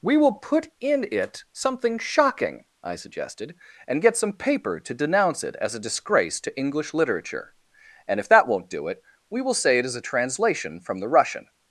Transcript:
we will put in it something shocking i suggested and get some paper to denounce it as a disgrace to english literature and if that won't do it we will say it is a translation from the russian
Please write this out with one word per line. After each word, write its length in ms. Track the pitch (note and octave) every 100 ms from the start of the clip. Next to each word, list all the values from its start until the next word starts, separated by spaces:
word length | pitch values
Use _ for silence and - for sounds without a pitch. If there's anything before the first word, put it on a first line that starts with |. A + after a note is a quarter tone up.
we 160 | F#3+ D4+
will 160 | C#4+
put 380 | G3+ - D#4 - _
in 280 | C4+ C#4+ A#3+
it 320 | G2+ F#2+ - -
something 460 | - C4 B3+ A#3 A3+
shocking 640 | - - C#4 - D#2+ A#1+ _ _
i 120 | E2+
suggested 580 | F2 - E2 C2 - A#2 - - - -
and 140 | C3+
get 160 | A3 A3+
some 160 | G#3
paper 460 | G3+ C4+ C#4+ G2+ E2
to 160 | -
denounce 480 | B2 D3 F#3+ F#3 D3
it 120 | C2+ -
as 180 | A2
a 100 | A2+
disgrace 560 | G#2+ - - F#3 E2+ -
to 160 | - -
english 340 | C#3 D3 D3+
literature 580 | D#3 D3 F2+ - - - _ _ _ - - -
and 120 | G2+
if 80 | -
that 180 | - -
won't 240 | G2 F2+
do 160 | D#2+ D#2
it 160 | F#2+ _ _ _
we 120 | A#3
will 120 | C4
say 240 | A#3 D3+ B2
it 80 |
is 100 | B2+
a 60 | A#2+
translation 760 | - B2+ B2+ B2+ A3 E3+ D#2+ E2+
from 220 | - F#2+
the 80 | G#2
russian 400 | D3+ B2+ - - _ _